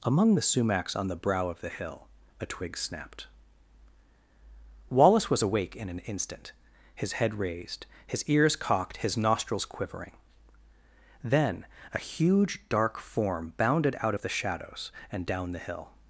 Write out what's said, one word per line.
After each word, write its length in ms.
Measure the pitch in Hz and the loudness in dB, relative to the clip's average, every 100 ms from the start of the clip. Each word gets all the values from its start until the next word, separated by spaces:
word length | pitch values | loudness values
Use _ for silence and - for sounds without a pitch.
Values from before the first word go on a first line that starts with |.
Among 300 | - 143 226 | 2 4 4
the 80 | 190 | 4
sumacs 540 | - 131 113 95 - | 2 2 2 0 -2
on 140 | 101 95 | -4 -4
the 60 | |
brow 340 | 85 98 92 90 | -2 -2 0 -2
of 120 | 85 | -6
the 80 | 85 | -10
hill 380 | - 85 71 - - - - | -8 -8 -10 -18 -20 -20 -14
a 80 | 101 | -10
twig 280 | - 87 | -8 -8
snapped. 520 | - - 82 - - - - _ _ _ - - _ _ _ _ _ - - - - - | -6 -8 -8 -14 -18 -20 -20 _ _ _ -20 -20 _ _ _ _ _ -20 -20 -20 -20 0
Wallace 400 | 123 165 214 - | 8 8 8 2
was 140 | 123 | 0
awake 340 | 101 104 90 - | 2 0 -2 -6
in 140 | 101 | -8
an 100 | 90 | -8
instant, 540 | - 98 - 87 - - - _ - - | -8 -8 -8 -10 -14 -20 -20 _ -20 -8
his 180 | 107 | -6
head 200 | - 113 | -2 -2
raised, 520 | 104 92 87 90 - - - - | 0 -6 -6 -10 -14 -16 -20 -8
his 160 | 123 | -6
ears 320 | - 147 151 - | 2 4 4 2
cocked, 420 | - 98 92 - | 0 0 0 -4
his 200 | 107 113 | -2 2
nostrils 480 | 110 110 - 101 - | 2 2 0 -4 -4
quivering. 460 | - 95 90 87 - _ - - - - _ _ _ - - | -6 -8 -8 -12 -16 _ -20 -20 -20 -20 _ _ _ -20 -12
Then 440 | 117 139 135 90 - - - | 0 2 2 -2 -10 -20 -8
a 60 | - | -8
huge, 600 | - - 165 196 202 - - | -8 0 4 4 4 -2 -2
dark 320 | 107 110 - | 2 2 -2
form 540 | - - 101 85 82 - | -6 -2 0 -2 -6 0
bounded 400 | 113 156 147 131 | 2 4 2 0
out 160 | 113 | -2
of 80 | 101 | -2
the 80 | 95 | -4
shadows 640 | - 101 85 - - - - - | -4 -4 -6 -8 -12 -14 -14 -10
and 160 | 92 90 | -6 -4
down 280 | 92 90 | -4 -4
the 60 | 87 | -6
hill. 320 | - 87 - - | -8 -10 -12 -20